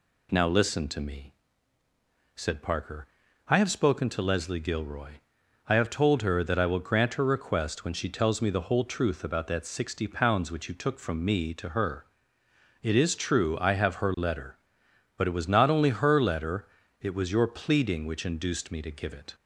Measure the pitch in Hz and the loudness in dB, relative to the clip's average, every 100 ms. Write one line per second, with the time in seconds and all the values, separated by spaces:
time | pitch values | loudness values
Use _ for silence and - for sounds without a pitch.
0 | _ _ _ 90 85 92 98 - 76 - | _ _ _ 2 4 4 4 0 -4 -4
1 | 71 69 71 _ _ _ _ _ _ _ | -6 -8 -14 _ _ _ _ _ _ _
2 | _ _ _ - - 78 - 80 - 76 | _ _ _ -6 -4 -4 -2 -4 -4 -14
3 | - _ _ _ - 160 202 - 147 131 | -14 _ _ _ 2 2 2 2 2 2
4 | 127 - 95 95 82 87 82 80 76 73 | -2 -2 0 0 -2 -4 -2 -4 -4 -10
5 | 73 73 _ _ _ _ - 110 113 - | -12 -18 _ _ _ _ 0 2 2 2
6 | 147 143 104 87 87 90 90 90 - 110 | 4 4 2 0 2 2 2 0 0 2
7 | 120 - 135 131 - 92 78 - - 85 | 2 0 0 0 0 -2 -2 -6 -6 -6
8 | 92 - 113 107 110 92 80 123 123 - | -6 0 0 2 0 -2 0 -2 -2 0
9 | 120 90 80 82 80 85 - - - - | -2 0 -4 -4 -2 -6 -6 -8 -8 -6
10 | 107 - 120 101 80 82 - 90 139 - | -8 0 0 2 -2 -6 -8 -6 -6 -6
11 | - 82 87 101 80 82 87 113 95 69 | -6 -2 0 0 -2 -6 -4 -2 -2 -4
12 | _ _ _ _ _ _ _ _ 117 107 | _ _ _ _ _ _ _ _ 2 2
13 | 170 - - 135 80 85 92 98 101 90 | 2 -2 0 2 2 2 0 4 2 2
14 | 98 90 87 80 - - _ _ _ _ | -2 0 -2 -2 -8 -18 _ _ _ _
15 | _ - 90 87 85 101 135 156 151 110 | _ -2 0 0 2 4 6 4 2 4
16 | 143 151 110 80 78 95 - _ _ _ | 4 4 2 0 -2 -6 -8 _ _ _
17 | 101 92 90 107 117 - - 151 110 82 | -4 -2 0 2 2 0 0 2 2 -2
18 | 78 80 92 82 90 85 - 80 78 76 | -4 -4 -4 -2 -2 -4 -6 -8 -8 -8
19 | 80 73 - - | -10 -10 -18 -20